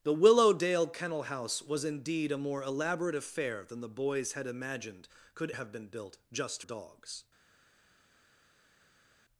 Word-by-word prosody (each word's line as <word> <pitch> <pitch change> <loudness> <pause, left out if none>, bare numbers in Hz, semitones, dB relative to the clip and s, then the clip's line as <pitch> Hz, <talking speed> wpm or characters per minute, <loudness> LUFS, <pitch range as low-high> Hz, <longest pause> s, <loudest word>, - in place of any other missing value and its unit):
The 150 0 +2
Willowdale 180 -4 +8
kennel 165 -2 -4
house 120 -5 -3
was 150 +1 -3
indeed 155 +1 -2
a 145 - 0
more 140 0 -4
elaborate 165 +6 -1
affair 145 -2 -4
than 120 0 -12
the 120 - -9
boys 135 +2 -2
had 140 -2 -6
imagined 120 -7 -8 0.3
could - - -4
have - - -8
been 110 -3 -12
built - - -12
just - - -4
dogs. - - -11
140 Hz, 135 wpm, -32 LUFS, 130-165 Hz, 0.3 s, Willowdale